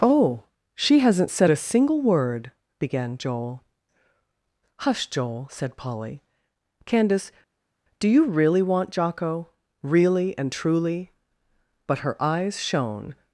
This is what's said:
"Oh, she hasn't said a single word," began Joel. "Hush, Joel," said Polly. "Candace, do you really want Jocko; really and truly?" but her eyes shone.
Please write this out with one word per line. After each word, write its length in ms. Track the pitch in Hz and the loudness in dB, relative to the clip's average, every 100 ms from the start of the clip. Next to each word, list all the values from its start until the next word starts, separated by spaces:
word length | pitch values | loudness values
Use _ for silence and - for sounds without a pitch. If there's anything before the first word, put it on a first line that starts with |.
"Oh, 420 | 240 294 156 117 _ _ _ | 4 4 2 0 _ _ _
she 260 | - - 285 | -8 2 4
hasn't 300 | 254 180 180 | 6 2 0
said 220 | - 180 | 2 4
a 60 | 151 | 4
single 440 | - 233 277 311 | 0 0 2 2
word," 500 | 262 165 123 120 120 _ _ _ | 2 2 0 -4 -10 _ _ _
began 380 | 139 135 123 123 | -4 -4 -4 -6
Joel. 460 | 135 120 120 127 _ _ _ _ _ _ _ _ _ _ _ _ | -6 -6 -8 -12 _ _ _ _ _ _ _ _ _ _ _ _
"Hush, 300 | 277 233 - | -2 -2 -4
Joel," 420 | 147 123 117 135 | -6 -6 -8 -12
said 260 | - 135 - | -8 -8 -6
Polly. 460 | 131 113 110 143 _ _ _ _ _ _ - | -10 -8 -10 -14 _ _ _ _ _ _ -2
"Candace, 460 | 233 214 196 - _ _ _ _ _ _ _ | 0 2 0 -2 _ _ _ _ _ _ _
do 80 | 208 | 4
you 180 | 262 311 | 4 4
really 360 | 156 156 180 | 2 4 4
want 280 | 185 185 185 | 2 0 -2
Jocko; 600 | - 170 170 165 165 170 _ _ _ | -2 -4 -2 -6 -6 -10 _ _ _
really 560 | 139 170 175 185 185 - | 2 4 4 2 -2 -4
and 140 | 139 | -6
truly?" 600 | - 165 165 170 170 185 _ _ _ _ _ _ _ - | -2 0 0 -2 -6 -10 _ _ _ _ _ _ _ -4
but 120 | 135 | -2
her 160 | 147 - | -2 -2
eyes 360 | 147 165 190 - | -2 -2 -4 -6
shone. 560 | - 160 120 104 101 - _ | -4 -2 -2 -6 -12 -16 _